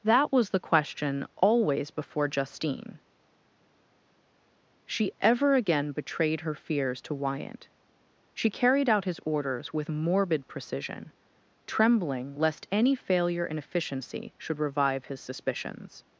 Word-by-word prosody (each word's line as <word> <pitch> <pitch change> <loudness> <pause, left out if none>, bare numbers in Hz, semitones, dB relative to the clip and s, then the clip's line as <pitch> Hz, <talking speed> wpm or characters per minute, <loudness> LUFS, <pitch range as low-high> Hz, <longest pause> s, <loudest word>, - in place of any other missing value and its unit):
That 245 +7 +5
was 245 -6 +4
the 190 - +1
question 145 -4 +1
always 200 -8 +3
before 150 -1 -2
Justine. 140 +1 -4 1.9
She 210 -3 -1
ever 245 +6 +5
again 165 - +2
betrayed 155 +2 -1
her 160 -1 -3
fears 135 -5 -2
to 150 - -5
Wyant 140 0 -5 0.7
she 225 - +2
carried 260 +5 +4
out 210 -4 +4
his 180 -3 -3
orders 145 -5 -2
with 155 0 -3
morbid 165 -1 +1
precision, - - -8 0.5
trembling 145 - +2
lest 160 +1 0
any 245 +7 +4
failure 175 -5 +1
in 155 0 -4
efficiency 140 -4 -5
should 160 - -5
revive 140 -3 0
his 135 -1 -7
suspicions. 130 +1 -7
155 Hz, 120 wpm, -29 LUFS, 140-200 Hz, 1.9 s, That